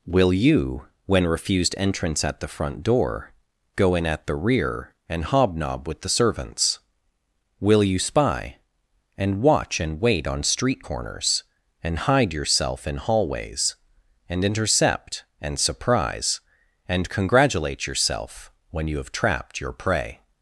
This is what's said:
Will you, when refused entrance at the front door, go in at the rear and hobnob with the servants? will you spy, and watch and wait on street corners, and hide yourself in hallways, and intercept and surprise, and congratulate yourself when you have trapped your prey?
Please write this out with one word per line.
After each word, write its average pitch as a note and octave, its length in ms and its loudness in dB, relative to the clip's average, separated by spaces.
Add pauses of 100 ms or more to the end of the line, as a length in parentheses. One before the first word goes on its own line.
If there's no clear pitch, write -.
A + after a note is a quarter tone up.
Will F#2 280 4
you, F#2 540 2 (180)
when F#2 220 4
refused E2+ 500 0
entrance F#2+ 460 -2
at C#2+ 160 -4
the D#2 80 -8
front D2+ 340 -6
door, E2+ 520 0 (420)
go F#2 180 4
in E2+ 140 2
at D#2 180 -2
the D#2 80 -2
rear D2 640 -2 (120)
and E2+ 180 -4
hobnob D#2+ 640 0
with D#2 140 -8
the F#2+ 80 -6
servants? - 720 0 (800)
will G#2 240 6
you F#2 160 2
spy, E2+ 560 0 (640)
and G2 200 0
watch C3 400 2
and D#2 220 -4
wait G2 240 2
on C#2 160 -4
street - 400 -2
corners, - 640 -6 (400)
and E2 180 -2
hide C3+ 340 2
yourself C#2 520 -2
in C#2+ 120 -4
hallways, C2+ 760 -2 (520)
and F2+ 160 -2
intercept G#2+ 800 0 (160)
and D2 200 -6
surprise, C#2+ 800 -2 (480)
and F2+ 220 0
congratulate F#2+ 720 2
yourself - 680 -6 (200)
when D#2+ 160 -2
you D2+ 100 -2
have C2+ 140 -8
trapped - 500 -2
your C2 100 -6
prey? C#2 480 -2 (220)